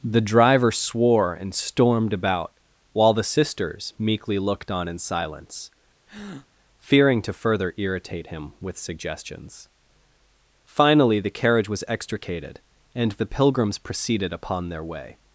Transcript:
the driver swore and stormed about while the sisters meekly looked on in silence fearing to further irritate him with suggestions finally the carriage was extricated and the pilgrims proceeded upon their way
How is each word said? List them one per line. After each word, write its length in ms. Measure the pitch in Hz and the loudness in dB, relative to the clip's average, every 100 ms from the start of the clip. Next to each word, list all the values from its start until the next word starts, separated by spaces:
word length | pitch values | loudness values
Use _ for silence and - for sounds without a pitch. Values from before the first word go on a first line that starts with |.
the 180 | 120 113 | 2 0
driver 500 | 104 113 120 135 120 | 4 6 8 6 4
swore 640 | - - 117 120 113 90 | 0 -4 2 4 4 2
and 180 | 85 95 | -2 -6
stormed 580 | - - - 120 117 110 | -6 -4 2 4 4 0
about 420 | 98 98 92 82 _ _ _ _ | -2 -2 -2 -4 _ _ _ _
while 220 | 110 110 | 4 4
the 100 | 110 | 4
sisters 720 | 104 - 147 - 85 92 - - | 0 0 0 -2 -6 -6 -14 -4
meekly 400 | 107 110 - 101 | -2 -2 -2 -2
looked 320 | 98 98 - | -2 -4 -4
on 160 | 92 85 | -6 -4
in 100 | 87 | -8
silence 720 | - 87 82 73 73 - - _ _ _ _ 208 208 143 _ _ _ _ | -6 -4 -6 -10 -14 -16 -16 _ _ _ _ -18 -16 -16 _ _ _ _
fearing 420 | - 139 139 120 | 2 4 6 2
to 100 | 101 | -2
further 420 | 95 117 107 92 - | -4 0 0 -2 -4
irritate 500 | 98 92 - 85 78 | -4 -4 -6 -12 -10
him 260 | 80 73 - | -12 -12 -10
with 180 | 92 - | -12 -10
suggestions 920 | - 82 82 78 - - - - - _ _ _ _ _ _ _ _ _ | -10 -8 -8 -10 -12 -16 -18 -20 -20 _ _ _ _ _ _ _ _ _
finally 560 | _ - 147 151 127 107 | _ 2 6 6 4 2
the 120 | 98 | -2
carriage 400 | - 120 117 101 | 0 2 2 0
was 120 | 104 - | -6 -6
extricated 720 | 117 - 107 - 87 71 - _ _ _ | -8 -6 -10 -8 -10 -10 -18 _ _ _
and 180 | 123 117 | -4 -4
the 140 | - 110 | -2 -6
pilgrims 520 | - 139 131 107 - | 2 2 4 0 -2
proceeded 560 | - - - 110 92 | -8 -8 -2 -2 -2
upon 340 | 85 - 92 87 | -6 -6 -6 -4
their 160 | 82 | -8
way 360 | 82 76 62 - _ | -10 -12 -14 -20 _